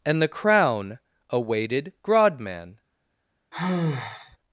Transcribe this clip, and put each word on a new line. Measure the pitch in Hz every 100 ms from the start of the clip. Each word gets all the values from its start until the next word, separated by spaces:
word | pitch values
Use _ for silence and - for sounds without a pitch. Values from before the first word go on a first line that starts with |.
And | - 160
the | 156
crown | - 208 214 156 110 98 113 _ _ _
awaited | 123 113 110 110 127 156 _
Grodman. | - 220 214 143 101 87 87 104 _ _ _ _ _ _ _ - 180 180 165 131 - - - _ _